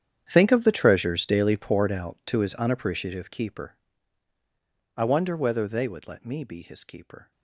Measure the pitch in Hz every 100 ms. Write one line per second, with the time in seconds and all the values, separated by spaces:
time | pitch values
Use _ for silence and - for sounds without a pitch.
0 | _ _ _ 170 202 240 226 - 120 95
1 | 90 85 - 101 104 107 - 101 101 95
2 | 87 - - 117 98 - 120 123 101 87
3 | 95 92 - - 107 - 71 _ _ _
4 | _ _ _ _ _ _ _ _ _ -
5 | 117 147 180 165 127 113 101 113 127 82
6 | - 85 117 135 123 87 - - - -
7 | 85 - - _